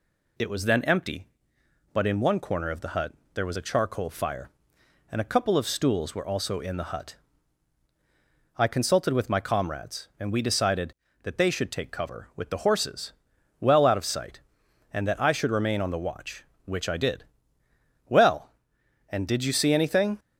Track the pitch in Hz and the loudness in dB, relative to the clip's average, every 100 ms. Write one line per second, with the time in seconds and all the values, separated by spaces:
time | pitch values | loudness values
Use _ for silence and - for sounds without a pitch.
0 | _ _ _ _ 110 98 104 117 143 180 | _ _ _ _ -4 -2 2 4 4 2
1 | - 80 - _ _ _ _ _ _ 107 | 0 -10 -14 _ _ _ _ _ _ -2
2 | 104 101 135 202 - 90 82 80 90 92 | 0 2 2 0 -2 -2 -2 -6 -4 -4
3 | 78 - _ - 92 82 - 123 110 - | -4 -10 _ -6 -4 -4 -2 0 0 -4
4 | 85 - 82 67 64 _ _ _ _ _ | -8 -4 -6 -6 -12 _ _ _ _ _
5 | _ 110 107 156 - 180 117 - 147 95 | _ -6 -2 -2 2 0 0 0 0 0
6 | 78 101 95 98 - 98 87 90 80 82 | -4 -8 -6 -6 -4 -6 -6 -6 -6 -8
7 | - - _ _ _ _ _ _ _ _ | -10 -20 _ _ _ _ _ _ _ _
8 | _ _ _ _ _ - 117 127 120 185 | _ _ _ _ _ 0 0 2 4 4
9 | 175 127 113 98 - 107 87 71 - - | 4 0 2 0 2 0 0 -4 -10 -14
10 | - _ 104 113 117 - 101 90 85 _ | -16 _ -4 -2 0 2 2 2 -2 _
11 | _ _ - - 180 - 120 - 76 - | _ _ -10 0 0 2 -4 -4 -8 -8
12 | 85 60 - - 87 92 208 214 - - | -8 -8 -16 -10 -6 -2 0 0 -2 -8
13 | - _ _ _ _ _ 113 151 143 101 | -14 _ _ _ _ _ 4 6 6 4
14 | - - 58 - _ _ _ _ _ 104 | -2 -6 -8 -18 _ _ _ _ _ -4
15 | 101 101 139 156 127 110 107 104 92 85 | -2 2 0 2 0 0 0 0 -2 -2
16 | 87 - - - _ _ - 95 - 85 | -6 -8 -14 -16 _ _ -8 -6 -4 -2
17 | 127 - - _ _ _ _ _ _ _ | -2 -4 -14 _ _ _ _ _ _ _
18 | _ 127 214 76 - _ _ _ _ _ | _ 6 6 4 -10 _ _ _ _ _
19 | _ 98 95 123 131 131 147 151 156 190 | _ -4 0 0 0 2 2 4 4 2
20 | 202 208 _ | 2 -2 _